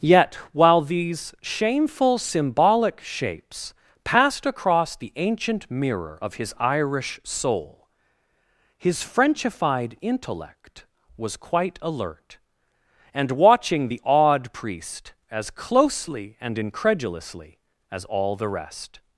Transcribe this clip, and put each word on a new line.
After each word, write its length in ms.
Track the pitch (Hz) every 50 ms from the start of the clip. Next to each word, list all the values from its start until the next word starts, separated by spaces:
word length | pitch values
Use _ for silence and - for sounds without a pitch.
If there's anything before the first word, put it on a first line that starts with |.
| -
Yet, 300 | 151 180 180 147 - - - - -
while 300 | - 143 165 165 170 170
these 540 | 147 139 175 175 170 170 170 151 - - - _ -
shameful 720 | - - - 214 220 254 294 311 294 - - 269 254 247
symbolic 840 | 233 - - - 165 147 135 117 - 160 196 220 233 233 196 - -
shapes 760 | - - - - 139 104 82 - _ _ - - - - - _ _ _ _ _ _
passed 440 | - 233 233 269 285 269 - -
across 480 | 285 - - - 190 170 165 165 - -
the 180 | - 123 - _
ancient 540 | 139 175 214 226 - - 226 226 196 - _
mirror 480 | 123 131 139 135 117 92 82 78 78 80 104
of 100 | 104 -
his 220 | - 117 104 -
Irish 640 | - 123 123 139 151 151 139 139 139 127 - - - _
soul, 640 | - - - - 135 113 90 76 71 - _ _ _ _ _ _ _ _ _ _ _ _ _ _ _ _ _ _ _ _ _
his 240 | - 180 170 - -
Frenchified 960 | - - - 262 302 302 - - 240 - - 180 147 135 127 120 117 - _
intellect 840 | - 220 254 247 - - 101 82 76 73 - _ _ - _ - - _ _ _ _ _ -
was 200 | - 113 104 -
quite 400 | - - - - 170 180 185 - - -
alert, 560 | 165 160 127 101 85 78 _ _ _ - _ _ _ _ _ _ _ _ _ _ _ _ _ _ _ -
and 180 | 135 139 127
watching 580 | 131 135 175 208 240 233 - - 175 147 135
the 120 | 113 120 120 _
odd 480 | 123 139 151 151 151 143 139 123 120 -
priest 580 | - - 110 92 82 - - - - _ - _ _ _ _
as 220 | 110 110 107 -
closely 840 | - - - - 233 254 302 285 - - - 170 147 113 101 104 107 _
and 180 | 120 120 110
incredulously 1000 | 110 107 104 - - - 220 220 165 127 98 85 82 - - - 85 78 78 _ _ _ _ _ _ _ _
as 140 | 98 95 92
all 320 | - 107 98 98 101 101
the 100 | 98 110
rest. 540 | 104 98 87 78 - - - - - - - _ _ _